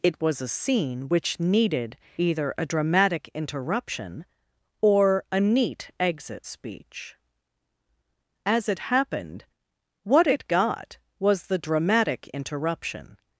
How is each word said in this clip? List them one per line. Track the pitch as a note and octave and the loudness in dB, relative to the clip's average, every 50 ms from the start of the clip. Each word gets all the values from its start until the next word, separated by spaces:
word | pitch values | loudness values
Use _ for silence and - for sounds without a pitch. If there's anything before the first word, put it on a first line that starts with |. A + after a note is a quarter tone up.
| - | 2
It | F3+ D#3+ _ | 0 0 _
was | D#3+ D#3+ D3+ - | 0 0 0 0
a | C3 | -4
scene | B2 - - - - C4+ A3+ D#3 C3 B2+ B2 C3+ | -6 -4 -4 0 0 2 2 2 0 -2 -4 -2
which | C3+ E3+ E3+ - - - - | 0 0 0 0 -2 -4 0
needed | E3+ F3 F#3+ A3 A#3 G3+ D#3 C3 A#2 A2+ - _ _ _ _ | 0 2 4 4 2 2 0 -2 -4 -6 -10 _ _ _ _
either | - F3 E3+ D#3+ D#3 D3 C#3 - | -2 0 0 0 0 -2 -4 -2
a | - D3+ | -4 -4
dramatic | C#3 - D#3+ D3+ D#3 E3 F#3 G3 G3 F3+ D#3 - - _ | -2 0 0 2 4 4 4 4 4 0 -4 -8 -10 _
interruption | D3+ D#3 - - C#3 B2+ C#3+ F#3 A#3+ _ - - - G#2+ F2+ F2 A#2 F3 _ _ _ _ _ _ _ _ _ _ _ | -8 -6 -6 -6 -6 -4 -2 -4 -4 _ -6 -10 -8 -8 -10 -10 -12 -14 _ _ _ _ _ _ _ _ _ _ _
or | - G#3 G3+ G3+ G3 G3 F#3+ F#3+ - _ | 2 4 6 6 4 4 2 0 -2 _
a | F#3+ G3 | -2 0
neat | G3+ G#3 A3+ C4 B3+ D#3+ A#2 - - - _ _ | 2 2 2 2 0 0 -4 -8 -16 -18 _ _
exit | F3+ F3+ E3 D3+ - - G2+ - - | -2 -2 -2 -4 -10 -12 -12 -12 -12
speech. | - - _ - A#2 F#2+ - - _ - - - - - _ _ _ _ _ _ _ _ _ _ _ _ _ _ _ _ _ _ _ _ _ _ _ _ _ _ | -16 -16 _ -12 -12 -12 -12 -16 _ -18 -18 -18 -18 -20 _ _ _ _ _ _ _ _ _ _ _ _ _ _ _ _ _ _ _ _ _ _ _ _ _ _
As | G3 A3 A#3 G#3+ | 0 0 0 0
it | - F#3+ - | -2 -4 -4
happened, | - - B3 C4 C#4 _ - A2+ F2 D#2+ D#2+ F#2 - _ _ _ _ _ _ _ _ _ _ _ _ | -2 0 0 0 0 _ -4 -8 -8 -10 -14 -14 -16 _ _ _ _ _ _ _ _ _ _ _ _
what | G3 B3+ D#4 E4+ | 4 4 4 6
it | D#4+ - - - | 4 2 0 0
got | - E3+ F3 G#3 A#3 - - - _ - _ _ _ _ | 0 2 2 2 2 -2 -6 -10 _ -20 _ _ _ _
was | _ F#3+ G3+ G3+ F#3 - | _ 2 2 2 2 0
the | - F#3+ | -2 -4
dramatic | F3 - D#3 D#3+ D#3 D#3+ F#3 G#3+ A#3 A3 D#3+ C3 - - - - | -2 0 0 0 2 2 4 4 2 2 0 -2 -6 -8 -10 -10
interruption. | C#3 C#3 - D3+ C#3+ D3 E3 E3+ _ - - - D2+ B1+ - G#2+ _ _ _ _ | -8 -8 -6 -6 -4 -2 -2 -4 _ -6 -10 -10 -10 -14 -16 -20 _ _ _ _